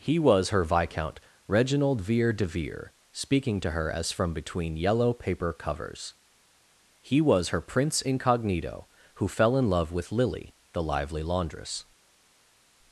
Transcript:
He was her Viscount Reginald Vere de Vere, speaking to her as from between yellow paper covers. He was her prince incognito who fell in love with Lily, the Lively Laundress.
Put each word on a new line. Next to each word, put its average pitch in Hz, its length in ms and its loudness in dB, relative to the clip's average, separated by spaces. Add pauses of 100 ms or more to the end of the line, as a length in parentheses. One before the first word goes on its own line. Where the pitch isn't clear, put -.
He 151 140 0
was 107 320 6
her 95 140 4
Viscount 82 560 0 (280)
Reginald 131 540 2
Vere 117 320 0
de 101 140 -2
Vere, 76 440 -8 (200)
speaking 131 480 0
to 90 100 -2
her 78 220 -2
as 85 200 -4
from 87 220 0
between 80 420 -6
yellow 113 380 2
paper 87 400 -4
covers. - 640 -8 (840)
He 139 220 2
was 117 280 4
her 87 120 -2
prince - 400 -2
incognito 113 840 -2 (280)
who 101 120 -2
fell 113 280 2
in 131 140 2
love 85 220 2
with 87 200 -6
Lily, 110 440 -2 (180)
the 87 80 -2
Lively 76 400 -2
Laundress. 82 640 -4 (1080)